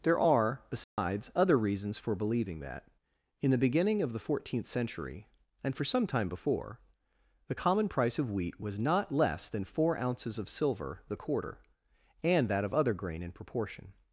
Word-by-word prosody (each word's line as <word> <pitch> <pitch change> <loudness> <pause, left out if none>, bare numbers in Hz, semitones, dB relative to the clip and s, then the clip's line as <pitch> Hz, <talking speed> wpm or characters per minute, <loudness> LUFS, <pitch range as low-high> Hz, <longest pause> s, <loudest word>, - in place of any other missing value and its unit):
There 165 +1 +5
are, 120 -6 +4
besides, 100 +3 -3
other 180 -4 +7
reasons 105 -1 -1
for 110 - -2
believing 105 -4 -1
that, 70 - -10 0.5
in 140 - +3
the 130 - +5
beginning 170 - +4
of 125 - -1
the 115 - -7
fourteenth - - -2
century, 115 - -5 0.4
and 135 -1 -1
for 145 - -2
some 235 - +2
time 115 - 0
before, 90 +1 -3 0.7
the - - -3
common 195 +4 +2
price 120 -5 +1
of 135 -8 0
wheat 90 -3 -3
was 105 -1 -5
not 165 - +2
less 155 +2 +2
than 100 -3 -4
four 160 +8 +1
ounces 125 -3 -3
of 105 - -6
silver - - -2
the - - -4
quarter, - - -4 0.6
and 165 -6 +5
that 100 -1 +1
of 100 - -4
other 150 -7 +4
grain 90 -3 -6
in 85 0 -9
proportion. - - -7
120 Hz, 180 wpm, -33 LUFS, 100-155 Hz, 0.7 s, other